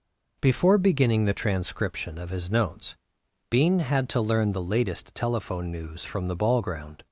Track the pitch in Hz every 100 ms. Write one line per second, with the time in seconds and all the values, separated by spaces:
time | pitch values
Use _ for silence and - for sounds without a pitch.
0 | _ _ _ _ 135 - 180 202 175 139
1 | 123 110 104 98 110 95 90 - 98 -
2 | - 82 90 92 87 113 107 - - -
3 | _ _ _ _ _ 120 165 185 131 139
4 | 127 131 110 113 107 95 90 110 107 85
5 | - - 120 117 - 90 87 85 80 80
6 | - 101 90 87 107 123 98 80 76 78
7 | -